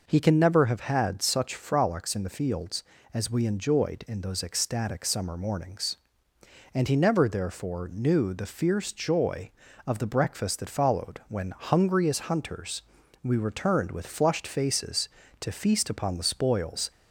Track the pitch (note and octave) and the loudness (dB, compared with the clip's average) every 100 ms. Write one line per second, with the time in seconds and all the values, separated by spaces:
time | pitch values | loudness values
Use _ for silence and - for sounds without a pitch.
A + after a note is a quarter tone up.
0 | _ D#3 D#3+ D#3 E3 E3 B2 A#2 - C#3 | _ 6 6 8 6 6 4 2 0 0
1 | G2+ G2 - C3 B2+ - - D3 A2 E2 | 0 0 -2 -2 -4 -8 0 2 2 0
2 | - G#2+ F#2+ - C#3+ F2 E2+ - _ - | -4 -4 -6 -2 -2 -2 -4 -8 _ -20
3 | _ A#2 G#2+ A#2+ A2+ G#2 A2+ D3 F#2+ F2 | _ -4 -2 0 0 0 2 2 2 -2
4 | - G#2 F#2+ F#2 F2 - - A#2 A2 F2+ | -8 -6 -4 -6 -4 -4 -2 -2 -4 -4
5 | - G#2+ F#2 E2+ G2+ G2 F2+ F#2+ - - | -4 -4 -4 -6 -4 -4 -6 -8 -8 -8
6 | _ _ _ _ - - - C3 B2 C#3 | _ _ _ _ -20 -20 -6 -2 2 4
7 | F#3 G#3+ B2 G2 F2+ - F#2 F2 F2+ F#2+ | 4 4 4 2 -4 -6 -8 -6 -6 -2
8 | C3 E3+ G2 F#2 G2 - E3 G3+ - - | 2 2 2 -2 -8 -2 0 0 -4 -6
9 | - E3+ A#2+ - F#2+ _ - - - A2 | 0 2 2 -2 -10 _ -20 -10 -4 -2
10 | A2 B2 D3 - G2 - F#2+ - C#3 F#2+ | 0 2 2 0 -4 -4 -6 0 2 2
11 | - - - G#2 F#2 - - D#3+ F#3+ F#3 | -4 -14 -8 -6 -6 -8 2 4 4 2
12 | E3+ C3+ - E3 - F2 F#2 - _ _ | 0 -2 -2 -4 -4 -10 -10 -12 _ _
13 | _ _ B2+ B2 G#2+ - F#3+ F3 F#2+ F2 | _ _ 0 0 0 -2 0 2 0 -6
14 | - - D3+ D#3+ - - C3+ - - - | -10 2 2 2 -6 -2 0 -2 -2 -6
15 | - - - - - - G#3 G#3+ - A2 | -6 -12 -20 -10 -10 -2 0 2 0 -2
16 | G2+ F2 - - C3 A2 D#2+ - - _ | -2 -2 -4 0 2 2 0 -4 -6 _
17 | _ | _